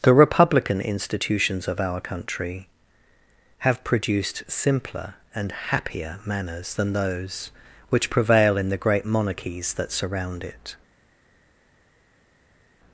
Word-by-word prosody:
The 125 -2 +9
republican 145 - +7
institutions 100 -2 -1
of 90 +1 -3
our 90 -2 -2
country 90 +1 -7 0.9
have 130 -1 +1
produced 105 -4 0
simpler 135 -3 -2 0.2
and 100 -3 -4 0.2
happier 80 +3 -3
manners 90 -4 -5
than 100 -1 -1
those 95 -2 -4 0.4
which - - +2
prevail 110 -3 +5
in 95 -1 -1
the 100 - -1
great 105 -1 +1
monarchies 95 -5 -2
that - - -5
surround 90 -2 -4
it. - - -12
100 Hz, 105 wpm, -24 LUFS, 90-110 Hz, 0.9 s, The